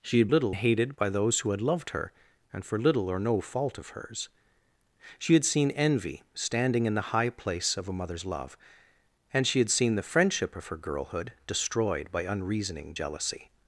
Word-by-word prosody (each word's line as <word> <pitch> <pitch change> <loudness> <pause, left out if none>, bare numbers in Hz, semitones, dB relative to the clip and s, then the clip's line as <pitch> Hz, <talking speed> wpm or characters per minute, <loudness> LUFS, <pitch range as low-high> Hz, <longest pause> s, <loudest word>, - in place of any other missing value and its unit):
She 120 - +2
had 115 - +6
little 125 -9 +3
hated 115 +6 +2
by 105 - +1
those 105 +4 +3
who 105 - -1
had 100 +1 -2
loved 160 +6 0
her, - - -5 0.4
and - - -9
for 110 - -3
little 115 -7 +3
or 95 0 -2
no 110 0 +1
fault - - -4
of - - -13
hers. - - -8 0.9
She 165 - +2
had 160 -3 +8
seen 145 -3 +4
envy 145 -9 0
standing 120 0 +1
in 105 - 0
the 105 - +1
high 115 +4 +1
place 85 -7 -1
of 100 -1 -7
a 95 - -5
mother's 90 -1 -7
love, 70 -9 -7 0.8
and 135 -1 +3
she 130 - +3
had 120 -4 +4
seen 120 -3 +4
the 100 - -1
friendship 185 +4 +2
of - - -11
her - - -7
girlhood - - -6
destroyed 110 -5 -1
by - - -2
unreasoning 100 -4 -4
jealousy. - - -5
110 Hz, 195 wpm, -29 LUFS, 95-130 Hz, 0.9 s, had